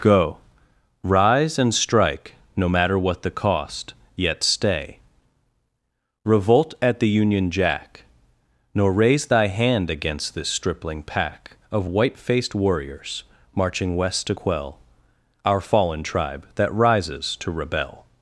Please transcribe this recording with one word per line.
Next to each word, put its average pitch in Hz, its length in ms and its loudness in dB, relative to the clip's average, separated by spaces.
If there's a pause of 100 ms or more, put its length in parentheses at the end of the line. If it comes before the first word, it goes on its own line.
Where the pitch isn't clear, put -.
Go; 92 360 4 (640)
rise 113 560 2
and 123 160 2
strike, 87 580 0 (220)
no 95 120 0
matter 90 300 2
what 92 240 -2
the 92 80 -4
cost. - 640 -4 (220)
Yet 85 280 -2
stay. 80 540 -4 (1300)
Revolt 110 560 4
at 120 180 0
the 113 80 2
Union 104 440 2
Jack, 85 540 -2 (680)
Nor 98 200 2
raise 120 340 2
Thy 113 180 2
hand 101 460 0
against 76 420 -6
this 76 160 -8
stripling 80 540 -6
pack - 520 -8 (160)
Of 104 140 -2
white 101 320 -2
faced - 380 -4
warriors, 80 720 -4 (300)
marching 92 400 -2
West 90 340 -2
to 104 60 -2
quell 76 460 -4 (680)
Our 101 160 2
fallen 85 440 0
tribe 73 420 -6 (100)
that 104 160 0
rises 101 680 0
to - 120 -8
rebel. 78 560 -6 (160)